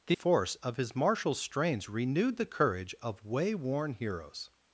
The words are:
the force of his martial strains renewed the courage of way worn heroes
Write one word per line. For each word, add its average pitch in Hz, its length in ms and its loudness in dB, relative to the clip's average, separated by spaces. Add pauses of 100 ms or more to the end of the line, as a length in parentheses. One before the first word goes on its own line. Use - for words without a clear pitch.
the 175 100 4
force 170 460 4
of 123 220 -6
his 120 180 -4
martial 160 400 2
strains 139 520 -2
renewed 135 500 0
the 226 100 -2
courage 92 520 0
of 107 240 -6
way 135 300 0
worn 143 400 -2
heroes 92 560 -6 (240)